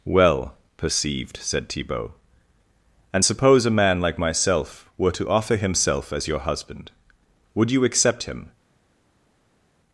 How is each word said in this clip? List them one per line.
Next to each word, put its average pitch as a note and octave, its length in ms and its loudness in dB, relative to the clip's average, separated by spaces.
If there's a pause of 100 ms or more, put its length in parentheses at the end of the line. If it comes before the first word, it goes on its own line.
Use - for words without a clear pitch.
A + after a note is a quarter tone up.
Well, E2+ 520 2 (200)
Perceived," C#2+ 640 -4
said C2+ 260 -6
Thibault" C2 460 -8 (960)
and F#2+ 100 2
suppose B2+ 460 4
a A2 100 2
man F#2+ 240 4
like E2+ 160 0
myself E2 800 -2
were F2+ 140 2
to - 180 -6
offer A2 300 0
himself F2 560 -2
as D2 140 -6
your D2+ 140 -4
husband, - 500 -8 (640)
would A2+ 160 2
you C3 120 2
accept A#2+ 420 0
him - 260 -12 (1400)